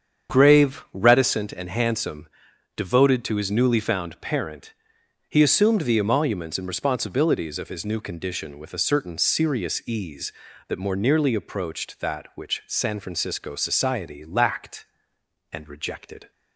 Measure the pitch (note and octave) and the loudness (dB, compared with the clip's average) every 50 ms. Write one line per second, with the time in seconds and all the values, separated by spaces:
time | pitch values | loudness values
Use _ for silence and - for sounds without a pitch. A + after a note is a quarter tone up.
0 | _ _ _ _ _ - - B2+ C#3 C#3+ D3 D3 D3 C3+ C3+ - - _ - F#2+ | _ _ _ _ _ 0 4 6 8 10 10 8 6 4 0 -12 -18 _ -6 6
1 | F#2+ A#2 B2 C3 B2+ - - A2 G#2 G#2 - - F#2 F2+ F2+ A#2 A#2+ A#2 A2+ - | 8 8 8 8 6 2 0 -2 -4 -4 -6 -8 -8 -4 -2 0 0 0 0 -2
2 | - F2 D#2 D2+ D#2+ _ _ _ _ _ _ _ _ _ _ - G2 F2+ A2+ B2+ | -4 -6 -8 -10 -14 _ _ _ _ _ _ _ _ _ _ -8 -4 2 6 6
3 | C#3 C#3 C3 B2 - - A2+ G#2 G2+ F#2+ G#2 A2+ B2+ B2 A#2+ A2+ - - G#2 F#2 | 6 6 4 0 0 -2 -2 -2 0 0 2 2 4 4 2 2 0 0 -2 -2
4 | F2 E2+ D#2 _ - - D#3 C#3 G2 D#2+ D#2 D2 - - _ _ _ _ _ _ | -2 -6 -10 _ -6 -4 -2 -2 -2 -4 -8 -12 -16 -20 _ _ _ _ _ _
5 | _ _ _ _ _ _ - D3 D3+ C#3+ - - G#3 A3 A#3 G3 D3+ B2 A#2 G#2+ | _ _ _ _ _ _ 4 4 4 4 4 4 4 4 4 2 0 0 0 0
6 | G2+ G#2 A#2+ C#3+ D#3+ C3+ G#2 F2+ E2 D#2+ - - F#2 F2+ F2+ - - C#3 B2+ B2 | 2 2 2 2 2 0 -2 -2 -6 -6 -6 -6 -6 -6 -6 -2 -2 -2 -2 -2
7 | - G2+ F2+ B2 D#3 E3 C#3 F#2+ E2+ D#2 D2+ F2 E2+ - F#2+ D#2+ - G#2 A2 A2 | -4 -4 0 0 2 2 2 0 -2 -6 -6 -8 -8 -8 -8 -8 -4 -4 -4 -4
8 | - - F2 E2 E2+ F#2 F2 - - D2+ C#2+ D2 D2+ - - - - - D3 D3 | -4 -6 -8 -6 -6 -6 -6 -6 -10 -10 -12 -12 -12 -10 -6 -6 0 0 0 0
9 | - F2+ E2+ E2 - - - - D#3+ D#3 C#3 A2 F2+ D#2+ - - _ - A#2 G#2+ | 0 -4 -6 -2 -2 -2 0 0 0 0 0 -2 -2 -4 -6 -6 _ -4 -4 -4
10 | G2 E2 D2 C#2 - - _ - - - - - - - G#2+ E2+ G2 G2 F#2+ G2 | -4 -6 -8 -10 -12 -12 _ -16 -20 -20 -20 -20 -8 -8 -6 -4 -2 -2 -2 0
11 | G2+ C3 D3+ D#3+ D3 C#3 A2+ G#2 - - - G#2 F2+ E2 D#2+ - - - - _ | 2 2 2 4 2 2 0 0 -4 -4 -6 -4 -4 -4 -6 -8 -10 -12 -10 _
12 | - D#2+ D#2 D2+ - - _ - D#2 - - - _ _ - - - A2 G#2+ G#2 | -4 -4 -4 -6 -10 -14 _ -14 -8 -8 -8 -8 _ _ -6 -4 -2 -2 -4 -6
13 | - F#2+ F2 - - F#2 E2+ - - D2+ C#2+ - - - - - - C3 C3 G#2+ | -8 -6 -6 -4 -4 -4 -6 -8 -8 -10 -8 -6 -6 -4 -2 -2 -2 -2 -2 -4
14 | F2+ D2 D2 C#2+ D2+ D#2+ F2+ A#2 A#2+ A2+ - - - - - - - _ _ _ | -6 -8 -12 -14 -14 -4 0 2 2 2 0 -6 -12 -16 -18 -20 -20 _ _ _
15 | _ _ _ _ _ _ _ _ _ _ - D#2+ D2+ D2+ D2 D2 - - D#2 - | _ _ _ _ _ _ _ _ _ _ -12 -12 -10 -12 -12 -8 -8 -8 -8 -10
16 | - - - - - _ _ _ _ _ _ | -12 -18 -18 -18 -18 _ _ _ _ _ _